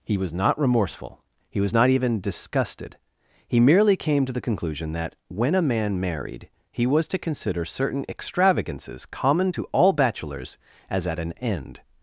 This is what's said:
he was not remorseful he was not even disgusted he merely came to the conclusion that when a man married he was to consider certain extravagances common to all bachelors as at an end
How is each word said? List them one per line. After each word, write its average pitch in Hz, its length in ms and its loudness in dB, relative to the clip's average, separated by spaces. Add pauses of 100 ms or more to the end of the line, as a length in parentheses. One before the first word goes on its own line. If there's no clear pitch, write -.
he 104 140 0
was 92 160 -2
not 95 260 0
remorseful 120 600 -2 (300)
he 101 100 0
was 98 140 0
not 117 160 4
even 123 320 2
disgusted - 760 -4 (500)
he 120 120 2
merely 190 360 6
came 147 300 0
to 127 80 -6
the 117 80 -2
conclusion 78 500 -4
that 82 240 -4 (140)
when 120 260 0
a 190 60 4
man 110 400 0
married 69 480 -4 (220)
he 120 140 0
was 147 220 2
to - 120 -4
consider 92 440 -2
certain 131 460 -2
extravagances 90 960 -2
common 170 480 0
to 156 140 -4
all 165 280 4
bachelors 82 640 -2 (320)
as 92 180 0
at 80 140 -2
an 82 140 -4
end 101 480 -4 (220)